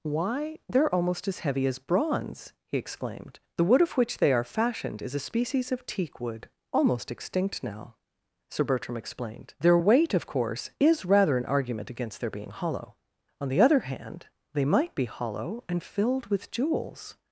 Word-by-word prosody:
"Why, 230 - -2
they're 290 +4 +3
almost 180 +1 0
as 195 - -2
heavy 135 -3 0
as 130 -1 -1
bronze," 185 - -1
he - - -6
exclaimed. - - -6 0.2
"The 170 - +4
wood 250 - +7
of 335 - -2
which 240 -1 +2
they 140 - +5
are 120 -1 +3
fashioned 220 - -2
is 125 +4 -7
a 145 - -1
species 245 - -1
of 250 -1 -3
teak 185 - -5
wood 115 -2 -7 0.2
almost 120 -1 +2
extinct 185 +10 -3
now," 110 +3 -8 0.6
Sir - - 0
Bertram 125 -2 -2
explained. 115 0 -9
"Their 175 +3 +7
weight, 230 - +5
of - - +2
course, - - -3
is 310 0 +5
rather 195 -6 +5
an 125 0 -1
argument 125 -6 -1
against 120 -3 -7
their - - -1
being - - -9
hollow. - - -5 0.5
On 140 - -2
the 140 +9 +3
other 270 - +6
hand, 135 - -9 0.3
they 145 -2 +1
might 290 - +3
be 130 - 0
hollow 125 - -6
and 175 0 -1
filled 245 +6 -1
with 200 -1 -2
jewels." 285 +7 -3
175 Hz, 180 wpm, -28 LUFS, -, 0.6 s, wood